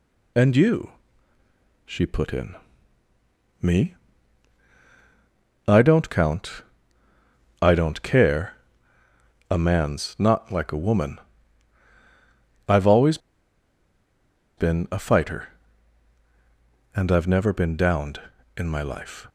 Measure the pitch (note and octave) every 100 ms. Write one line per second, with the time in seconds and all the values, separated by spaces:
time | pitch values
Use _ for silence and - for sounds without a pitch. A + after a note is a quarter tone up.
0 | _ _ _ A#2 C3+ B2+ G#3+ F#3+ - _
1 | _ _ _ _ _ _ _ _ _ -
2 | F2 - - B1+ - - _ _ _ _
3 | _ _ _ _ _ _ F2 F2 E3+ -
4 | _ _ _ _ _ _ _ _ _ _
5 | _ _ _ _ _ _ - G#2 C3 D#3+
6 | - - D#2+ D#2 - - _ _ _ _
7 | _ _ _ _ _ _ F2 E2+ D#2+ D2+
8 | - C3 F2 D2 F#2+ - _ _ _ _
9 | _ _ _ _ _ F2+ E2+ F2 D2 C#2+
10 | - - G#2 A2+ - F#2 D#2 D2+ F#2 A2
11 | C#2+ B1+ _ _ _ _ _ _ _ _
12 | _ _ _ _ _ _ - G2+ G2 G#2+
13 | D3 D#3 _ _ _ _ _ _ _ _
14 | _ _ _ _ _ _ F2 E2 - G#2
15 | - G#2 D2+ D#2+ - _ _ _ _ _
16 | _ _ _ _ _ _ _ _ _ G#2
17 | F2+ F2 E2+ F#2 G#2 F#2+ E2+ D#2+ F2 E2
18 | D2 D2 - _ _ - E2+ D2+ C#2+ B1
19 | - - -